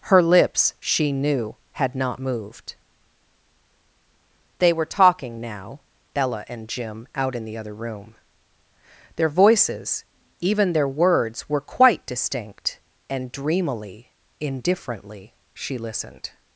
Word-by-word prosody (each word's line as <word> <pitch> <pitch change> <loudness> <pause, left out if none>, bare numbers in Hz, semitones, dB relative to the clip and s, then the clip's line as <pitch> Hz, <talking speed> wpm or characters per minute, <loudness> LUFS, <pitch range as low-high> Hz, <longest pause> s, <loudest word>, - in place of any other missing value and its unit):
Her 190 -3 +8
lips, 175 +1 +5
she 150 -3 +1
knew, 135 -5 -1 0.2
had 130 -2 -1
not 130 -1 -3
moved. 120 -6 -6 1.8
They 175 -1 +6
were 165 -1 -1
talking 165 - +3
now 115 +3 -10 0.3
Ella 125 -6 -1
and 115 -2 -10
Jim 115 0 -7
out 130 -1 -1
in 115 -2 -5
the 110 0 -8
other 105 -1 -9
room. 110 -1 -9 1.0
Their 160 -1 +2
voices, 200 +8 +4 0.3
even 200 0 +2
their 150 -3 +2
words, 135 -6 +1
were 145 -1 0
quite 250 - +5
distinct, 115 -4 -3 0.3
and 130 -2 -5
dreamily, 130 - -4 0.3
indifferently, 120 - -5 0.2
she 135 - -5
listened. 115 -2 -7
130 Hz, 115 wpm, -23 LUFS, 115-160 Hz, 1.8 s, Her